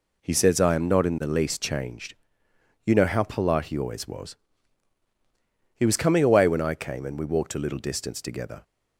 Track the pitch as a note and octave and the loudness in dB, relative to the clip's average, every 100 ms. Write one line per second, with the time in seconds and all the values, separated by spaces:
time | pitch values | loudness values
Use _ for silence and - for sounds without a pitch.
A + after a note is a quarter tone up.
0 | _ _ - D#2+ F#2+ F2 F2+ E2 F2 F#2+ | _ _ -4 4 4 6 2 2 2 2
1 | F2 E2 D2 D#2+ D#2 - - D2 B1+ A#1 | 2 -2 -2 -2 -2 -4 -6 -6 -6 -12
2 | - - _ _ _ _ _ _ - A2 | -18 -20 _ _ _ _ _ _ 2 4
3 | F2+ G#2+ G#2+ - F2+ D#2+ D2+ D2 B1 A1 | 4 0 -2 -2 0 0 -2 -6 -6 -8
4 | - G1+ G1+ - _ _ _ _ _ _ | -12 -12 -14 -18 _ _ _ _ _ _
5 | _ _ _ _ _ _ _ _ A#2 G#2+ | _ _ _ _ _ _ _ _ 0 2
6 | E3 E3+ C#3 G#2+ F#2 E2 D#2+ D#2+ - B1+ | 2 4 6 6 6 2 -2 -6 -8 -8
7 | C2+ C#2+ D2+ D#2+ D2+ D#2 D2 C#2 C#2+ C#2 | -8 -8 -2 -2 -2 -6 -6 -6 -6 -8
8 | C2 A#1 - B1 A#1 A1 _ _ _ | -8 -10 -10 -10 -12 -14 _ _ _